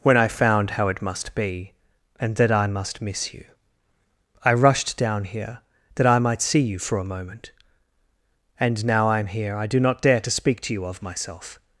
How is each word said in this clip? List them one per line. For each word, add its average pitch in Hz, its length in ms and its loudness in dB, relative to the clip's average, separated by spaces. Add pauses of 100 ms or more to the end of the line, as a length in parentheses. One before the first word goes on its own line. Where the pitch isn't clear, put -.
"When 131 160 4
I 117 100 4
found 107 440 2
how 104 160 0
it 95 140 -4
must - 340 -8
be, 95 380 -6 (460)
and 113 160 -4
that 113 160 4
I 104 160 4
must 98 340 -6
miss 101 320 -8
you, - 120 -20 (960)
I 120 100 4
rushed 131 440 4
down 107 260 -2
here 107 380 -10 (340)
that 131 120 4
I 120 120 6
might 117 220 0
see - 180 2
you 107 200 -2
for - 180 -4
a 95 60 -4
moment. 92 480 -10 (1080)
And 117 240 0
now 113 240 2
I 110 120 2
am 104 80 -4
here 104 280 -6
I 107 120 -4
do 123 120 2
not 127 220 0
dare 131 200 4
to 117 100 -6
speak - 300 -2
to - 120 -6
you 95 120 -6
of 92 160 -10
myself." - 600 -12 (200)